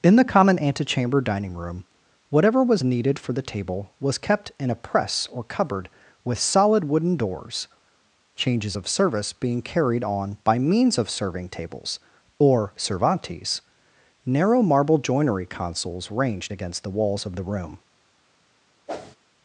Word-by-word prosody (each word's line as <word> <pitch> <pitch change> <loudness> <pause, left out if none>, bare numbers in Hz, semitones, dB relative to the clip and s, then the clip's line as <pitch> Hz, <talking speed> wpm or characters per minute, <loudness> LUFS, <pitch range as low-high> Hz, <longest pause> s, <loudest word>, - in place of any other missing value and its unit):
In 175 +5 +9
the 260 - +9
common 195 -6 +6
antechamber 140 -3 0
dining 100 -6 -3
room, 85 +2 -10 0.5
whatever 215 - +5
was 230 - +3
needed 130 +2 +1
for 125 - -6
the 135 - -3
table 100 -4 -8
was 140 -1 -1
kept 205 0 -1
in 135 -3 -3
a 115 - -1
press 115 - -1
or - - -9
cupboard 95 -2 -4 0.3
with 125 -3 -3
solid 205 +1 +5
wooden 160 +4 +1
doors; 100 - -5 0.7
changes 105 -5 -1
of 100 - -7
service 105 - +1
being 120 +1 -3
carried 125 -2 0
on 100 0 -4
by 110 +2 +3
means 215 - +3
of - - -2
serving 90 -2 -5
tables, 85 -1 -8 0.4
or 125 -8 +4
servantes - - -1 0.6
narrow 185 - +3
marble 150 -3 +4
joinery 125 -8 0
consoles 90 +2 -6
ranged 110 -5 -3
against 90 -3 -7
the 105 - -8
walls 100 0 -2
of 95 -3 -9
the 95 - -5
room. 90 -5 -7
120 Hz, 145 wpm, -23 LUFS, 100-150 Hz, 0.7 s, In